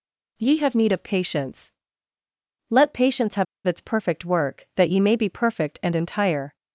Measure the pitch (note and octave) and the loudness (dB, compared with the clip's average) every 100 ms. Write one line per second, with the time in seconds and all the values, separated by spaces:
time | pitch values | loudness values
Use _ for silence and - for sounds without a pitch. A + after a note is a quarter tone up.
0 | _ _ _ _ A#3 D#4 D4 A#3 A3 F#3 | _ _ _ _ 0 2 2 2 2 0
1 | - F#3+ F3+ D3+ C3+ - - _ _ _ | -2 -2 0 -4 -4 -10 -20 _ _ _
2 | _ _ _ _ _ _ _ A#3 C#4+ - | _ _ _ _ _ _ _ 2 2 2
3 | C4 - G#3+ - F#3+ _ F#3 E3+ - A3 | 0 2 -2 -2 -6 _ -4 -4 -4 -4
4 | F#3 D#3+ F3 F3+ C#3 - - - F3 F#3+ | -2 -6 -2 0 -2 -6 -8 0 2 2
5 | G3+ A3+ G3+ - A#3 - D3+ - F3+ E3 | 2 2 -2 0 -2 0 -6 -2 -2 -2
6 | E3 - G3+ D3 C#3 _ _ | -2 -2 -2 -2 -6 _ _